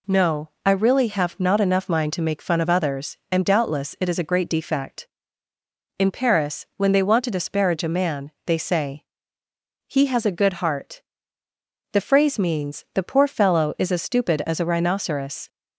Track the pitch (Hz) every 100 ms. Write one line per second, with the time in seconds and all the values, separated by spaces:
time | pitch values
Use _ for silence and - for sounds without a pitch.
0 | - 190 175 151 156 _ 196 196 220 269
1 | 240 196 175 - 180 208 190 185 - 160
2 | 151 160 160 156 - 170 165 180 156 135
3 | - - _ 185 185 208 233 147 143 -
4 | 180 175 160 180 180 160 - 143 135 -
5 | - _ _ _ _ _ _ _ _ -
6 | 190 - 247 180 147 - - _ 196 196
7 | 190 226 247 190 - 202 190 165 165 170
8 | 180 143 139 _ - 160 - 170 143 143
9 | _ _ _ _ _ _ _ _ _ 269
10 | 277 254 214 175 202 180 170 143 - -
11 | _ _ _ _ _ _ _ _ _ 202
12 | - 285 302 - 180 156 143 - _ -
13 | - 269 277 - 196 170 151 - 180 175
14 | - 240 240 156 - 165 165 170 175 196
15 | - 147 139 - - _ _